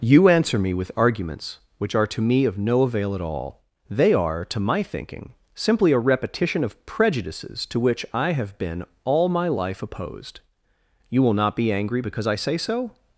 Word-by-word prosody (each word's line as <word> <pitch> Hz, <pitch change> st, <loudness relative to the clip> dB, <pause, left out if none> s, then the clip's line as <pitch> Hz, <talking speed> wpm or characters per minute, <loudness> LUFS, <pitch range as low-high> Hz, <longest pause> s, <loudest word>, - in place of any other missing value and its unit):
"You 150 Hz, +11 st, +9 dB
answer 165 Hz, -7 st, +4 dB
me 95 Hz, -2 st, 0 dB
with 95 Hz, +1 st, -4 dB
arguments 110 Hz, -10 st, 0 dB, 0.2 s
which 100 Hz, -, -5 dB
are 110 Hz, -2 st, +3 dB
to 110 Hz, -, -5 dB
me 125 Hz, +4 st, +3 dB
of 105 Hz, -, -1 dB
no 120 Hz, +5 st, +2 dB
avail 105 Hz, -6 st, 0 dB
at 95 Hz, -, -5 dB
all. 80 Hz, -5 st, -7 dB, 0.3 s
They -, -, +4 dB
are, 80 Hz, 0 st, 0 dB
to 110 Hz, -, -5 dB
my 110 Hz, -, +1 dB
thinking, 205 Hz, -, -10 dB, 0.2 s
simply 215 Hz, -6 st, +3 dB
a 130 Hz, -, +5 dB
repetition 130 Hz, -1 st, 0 dB
of -, -, -7 dB
prejudices -, -, -2 dB
to -, -, -2 dB
which 120 Hz, 0 st, +1 dB
I 180 Hz, -, 0 dB
have 105 Hz, -, -4 dB
been 90 Hz, -2 st, -6 dB, 0.2 s
all 155 Hz, +7 st, +2 dB
my 175 Hz, 0 st, 0 dB
life 95 Hz, -, -3 dB
opposed. -, -, -11 dB, 0.7 s
You 125 Hz, +2 st, +4 dB
will 120 Hz, -5 st, +4 dB
not 105 Hz, 0 st, +1 dB
be 115 Hz, -1 st, +1 dB
angry 105 Hz, +5 st, -1 dB
because 110 Hz, -1 st, -5 dB
I 105 Hz, -1 st, +1 dB
say 140 Hz, +10 st, -1 dB
so?" 225 Hz, +8 st, -3 dB
115 Hz, 190 wpm, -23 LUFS, 100-140 Hz, 0.7 s, You